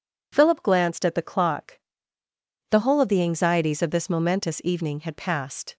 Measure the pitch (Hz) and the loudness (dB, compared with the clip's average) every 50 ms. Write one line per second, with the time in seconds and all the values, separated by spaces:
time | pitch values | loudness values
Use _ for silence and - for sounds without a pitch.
0 | _ _ _ _ _ _ - - 294 330 330 - - 214 185 180 175 170 165 - | _ _ _ _ _ _ 4 4 4 4 4 0 2 2 2 2 2 0 -2 -2
1 | - 196 - - - - - 196 175 165 147 - _ - - _ _ _ _ _ | -2 -2 -2 -2 -6 -4 -2 0 0 0 0 -4 _ -16 -20 _ _ _ _ _
2 | _ _ _ _ _ _ _ _ _ _ _ _ _ _ - 214 208 254 285 294 | _ _ _ _ _ _ _ _ _ _ _ _ _ _ 0 2 2 2 2 2
3 | 269 190 208 180 175 170 165 - 185 170 175 170 156 156 151 - 170 151 165 170 | 2 2 2 2 2 0 0 0 0 0 2 2 0 0 0 -2 -2 -2 -2 -4
4 | - - 175 165 165 170 180 196 - 170 156 - - 180 180 165 170 151 147 147 | -2 -2 -2 0 0 0 -2 -2 -2 -6 -6 -4 -4 -4 -4 -2 -4 -6 -6 -6
5 | - 170 151 - - 190 170 147 131 131 - - - - - | -8 -10 -12 -8 -6 -4 -4 -4 -6 -10 -12 -14 -14 -14 -14